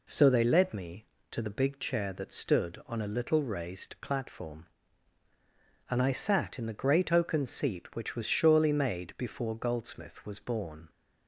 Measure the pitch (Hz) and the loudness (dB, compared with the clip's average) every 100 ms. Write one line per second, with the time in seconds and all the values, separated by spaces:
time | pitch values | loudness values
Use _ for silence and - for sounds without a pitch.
0 | _ - 139 123 117 160 185 101 87 95 | _ 6 6 6 4 4 2 -2 -8 -10
1 | _ _ _ - 110 98 139 139 - 117 | _ _ _ -6 -6 0 -2 -2 -4 -2
2 | 98 95 98 - - 139 87 - - 117 | -4 -6 -8 -6 2 2 2 -8 -8 -4
3 | 104 107 - 156 135 92 85 92 - - | -2 -2 0 0 0 -4 -4 -8 -12 -14
4 | - 139 127 - 82 76 82 _ _ _ | -4 -2 -4 -10 -10 -10 -16 _ _ _
5 | _ _ _ _ _ _ _ _ - 123 | _ _ _ _ _ _ _ _ -4 0
6 | 131 127 - 190 101 - 113 107 135 160 | 2 2 2 2 0 -4 -6 -2 2 2
7 | 180 175 165 156 135 - 139 90 - - | 4 2 4 0 0 0 -2 -2 -6 -8
8 | 110 - 107 - 160 156 156 147 135 90 | -6 -4 -2 4 6 6 4 2 0 -2
9 | 87 - 120 - 117 113 120 120 - - | -6 -6 -6 -4 -4 -2 -2 -2 -4 -10
10 | - - 104 101 - 113 87 78 80 _ | -12 -12 -10 -8 -4 -4 -4 -10 -16 _
11 | _ _ | _ _